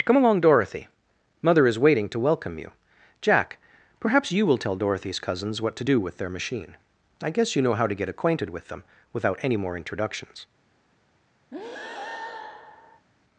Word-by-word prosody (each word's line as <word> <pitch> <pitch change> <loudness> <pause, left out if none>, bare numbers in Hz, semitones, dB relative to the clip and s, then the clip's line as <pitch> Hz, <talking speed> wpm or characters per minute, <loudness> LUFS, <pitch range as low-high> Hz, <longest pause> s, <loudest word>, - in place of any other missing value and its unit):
Come 235 +3 +5
along 225 -8 +5
Dorothy. 165 -1 +4 0.6
Mother 160 -5 +6
is 115 -2 +1
waiting 120 -6 +4
to 115 - -5
welcome 135 - 0
you. - - -12 0.5
Jack, - - +3 0.4
perhaps 270 0 +2
you 205 +5 +2
will 130 - +4
tell 100 -4 -3
Dorothy's 95 -1 -2
cousins 105 +4 -5
what 110 -1 -3
to - - -7
do 135 -3 +3
with 90 -4 -6
their 95 - -5
machine. 90 -1 -7 0.4
I 155 - -3
guess 230 +6 0
you 140 - +3
know 120 -3 +2
how 115 +1 +1
to 100 - -4
get 100 - -5
acquainted 165 -3 -1
with - - -12
them - - -12 0.3
without 95 - -1
any 125 -5 +1
more 90 -3 -5
introductions." 100 +5 -7
115 Hz, 160 wpm, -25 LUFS, 100-160 Hz, 0.6 s, Mother